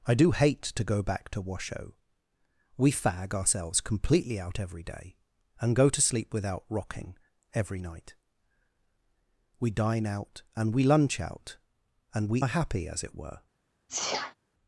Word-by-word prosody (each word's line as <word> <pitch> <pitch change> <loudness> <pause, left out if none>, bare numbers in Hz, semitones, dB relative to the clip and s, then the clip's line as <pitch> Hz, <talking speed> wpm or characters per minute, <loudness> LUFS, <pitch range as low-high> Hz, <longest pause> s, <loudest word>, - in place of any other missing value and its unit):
I 120 - +4
do 165 +7 +7
hate 145 -2 +3
to 115 - -3
go 105 -2 0
back 95 0 -5
to 105 - -6
Washoe. 95 -1 -8 0.8
We 135 +3 +5
fag 95 -4 -2
ourselves 95 -2 +3
completely 120 - +1
out 90 +2 -8
every 90 -4 -8
day, 90 +2 -14 0.4
and 120 0 +1
go 135 +2 +8
to 140 +2 +1
sleep 115 -5 +3
without 100 -4 -4
rocking, 90 +1 -8 0.3
every 100 -4 -3
night. 85 -2 -13 1.4
We 120 - +1
dine 110 0 0
out 100 0 -7
and 110 -1 -1
we 135 +2 +4
lunch 145 0 +5
out, - - -10 0.6
and 105 -1 -1
we 120 - +2
are 135 - +2
happy 135 - -2
as 95 -3 -5
it - - -12
were. - - -13
110 Hz, 150 wpm, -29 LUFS, 95-125 Hz, 1.4 s, go